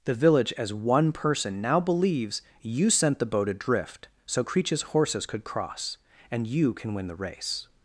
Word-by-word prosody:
The 135 - +1
village 130 -1 +5
as 110 -3 -4
one 125 +9 +3
person 135 -11 -1
now 145 +10 +4
believes 175 - 0 0.2
you 125 - +1
sent 160 -10 +5
the 120 - +1
boat 105 -3 0
adrift 100 -1 -3 0.2
so 125 - 0
Creech's 160 +3 0
horses 140 - +1
could - - -7
cross - - -6 0.3
and 115 -1 -3
you 135 0 +1
can 110 -3 -7
win 95 -2 -5
the 85 - -10
race." - - -5
125 Hz, 175 wpm, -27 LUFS, 105-155 Hz, 0.3 s, village